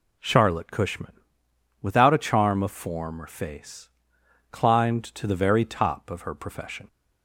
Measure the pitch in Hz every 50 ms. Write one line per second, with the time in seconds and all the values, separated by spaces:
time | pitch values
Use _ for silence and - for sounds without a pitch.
0 | _ _ _ _ - - - 131 110 98 85 82 87 - - - 101 - - -
1 | - - _ _ _ _ _ _ _ _ _ _ _ _ _ _ - 98 - 120
2 | 123 139 156 151 - - - 110 104 104 101 101 98 95 - - - 95 85 82
3 | 80 80 80 82 78 - - - 98 78 73 71 - - - - - _ _ _
4 | _ _ _ _ _ _ _ _ _ _ - - - 117 113 117 117 117 117 117
5 | - - _ - - 104 98 85 95 95 104 113 113 110 - - 107 87 69 -
6 | _ - 87 87 - - 76 - - - - - 78 - - - 101 - _ _
7 | _ _ _ _